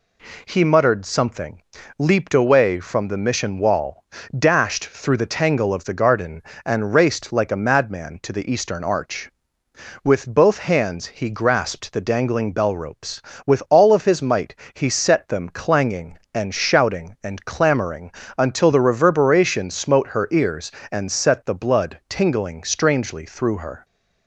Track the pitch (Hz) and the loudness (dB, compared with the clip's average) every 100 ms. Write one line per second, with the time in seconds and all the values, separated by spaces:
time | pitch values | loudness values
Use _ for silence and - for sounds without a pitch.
0 | _ _ - - - 190 160 156 139 107 | _ _ -20 -20 -4 0 4 4 4 0
1 | 95 - 120 - 78 - _ - - - | -2 -2 -2 -4 -12 -12 _ -20 -20 -2
2 | 151 190 - 139 123 139 107 90 87 117 | 2 2 2 2 6 6 4 0 -4 -4
3 | 101 98 107 123 104 95 107 90 69 - | -4 -4 -4 -2 -6 0 0 0 -2 -12
4 | _ - - 131 160 165 110 - - - | _ -20 -10 0 2 2 0 -4 -10 -8
5 | - 127 117 - 160 139 104 95 - 92 | -2 -2 -2 -2 0 0 0 -2 -6 0
6 | 117 120 82 80 - - - 113 104 127 | 2 2 -2 -12 -18 -14 -4 -2 2 2
7 | 170 - - 120 107 98 110 139 113 92 | 2 0 -4 -2 0 0 2 2 0 -10
8 | 78 82 - 95 - 120 - 85 82 95 | -12 -12 -8 -8 -4 -6 -6 -6 -4 -4
9 | - - - _ _ _ _ _ - - | -4 -14 -14 _ _ _ _ _ -20 -6
10 | 139 135 127 117 190 214 - 165 101 87 | 0 0 2 4 4 2 -2 0 0 -6
11 | - - 117 107 117 120 - - - 113 | -12 -8 -8 0 0 0 -2 -12 -8 -6
12 | 98 117 127 117 110 95 107 90 78 - | -2 -2 0 -2 -2 -2 -2 -2 -8 -12
13 | - - - - - 135 - 156 214 208 | -14 -16 -18 -8 2 2 6 6 8 6
14 | 196 165 135 113 85 - - - 135 - | 4 0 0 -2 -2 -14 -20 -4 -4 0
15 | - 165 _ 101 87 - - 156 131 92 | 2 2 _ -6 -6 -8 0 2 2 -4
16 | 82 - _ 117 98 - - 160 120 92 | -10 -20 _ -6 -6 -6 2 2 2 -2
17 | 85 - 101 98 - - 160 135 90 78 | -12 -14 -12 -10 -12 0 0 2 -2 -8
18 | 87 - - - 131 - 170 139 127 117 | -14 -20 -12 -2 -2 2 4 4 2 4
19 | 170 156 135 165 180 117 98 - - 139 | 2 4 2 2 2 -2 -6 -8 0 0
20 | - 113 101 170 110 78 - - - 104 | 2 -4 -2 0 -2 -4 -14 -18 -10 -8
21 | 95 - 151 127 - 92 120 123 87 - | -6 0 0 0 -2 -6 0 0 0 -10
22 | _ - 190 120 95 82 - - 156 139 | _ -2 0 0 -4 -8 -8 -2 0 0
23 | 107 82 80 - 120 101 80 65 _ _ | -4 -10 -14 -4 -4 -4 -8 -14 _ _
24 | _ _ | _ _